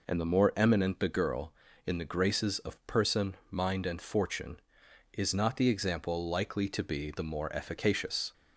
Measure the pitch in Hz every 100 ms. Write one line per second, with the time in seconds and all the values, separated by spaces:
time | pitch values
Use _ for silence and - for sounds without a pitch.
0 | - 85 82 90 101 - 110 107 95 92
1 | 92 95 80 64 76 _ - - - 87
2 | 80 87 95 - 107 - 95 - - 117
3 | 104 110 98 90 _ 90 92 95 90 85
4 | - 110 90 - - - _ _ - -
5 | _ - 98 95 110 127 127 101 95 82
6 | - 85 85 85 104 - 101 - - 71
7 | 73 - 80 78 76 - - - 87 -
8 | - - - _ _